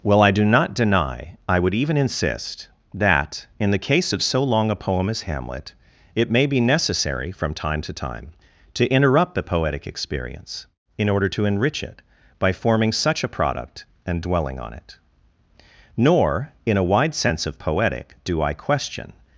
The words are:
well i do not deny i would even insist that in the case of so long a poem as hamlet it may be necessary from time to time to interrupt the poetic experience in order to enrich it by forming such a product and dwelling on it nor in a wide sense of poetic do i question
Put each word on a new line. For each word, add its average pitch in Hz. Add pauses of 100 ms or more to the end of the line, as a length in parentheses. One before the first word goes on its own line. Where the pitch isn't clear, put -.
well 104
i 101
do 101
not 110
deny 82 (100)
i 92
would 90
even 147
insist 90 (260)
that 90 (120)
in 101
the 98
case -
of 98
so 135
long 110
a 101
poem 92
as 113
hamlet 65 (420)
it 113
may 123
be 139
necessary 92
from 76
time 76
to -
time 62 (420)
to -
interrupt 139
the 87
poetic 80
experience - (320)
in 104
order 98
to 104
enrich 104
it - (360)
by 95
forming 110
such -
a 127
product 64 (200)
and 85
dwelling 80
on 57
it - (1000)
nor 120 (140)
in 107
a 98
wide 117
sense -
of 73
poetic 78
do 82
i 76
question - (260)